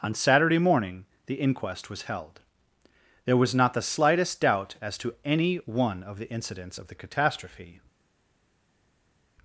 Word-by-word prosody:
On 110 +1 -3
Saturday 145 +7 +5
morning 105 - +1 0.2
the 130 - -4
inquest 135 -2 -3
was - - -10
held. - - -9 0.8
There 125 0 +4
was 125 0 +3
not 125 -1 +4
the - - -1
slightest 170 +4 +2
doubt 100 -1 +2
as 105 -1 -7
to 120 -1 -6
any 160 +5 +1
one 110 -5 -2
of 100 0 -13
the 115 - -11
incidents 110 -6 -9
of - - -15
the - - -17
catastrophe. 90 +1 -4
125 Hz, 145 wpm, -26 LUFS, 100-145 Hz, 0.8 s, Saturday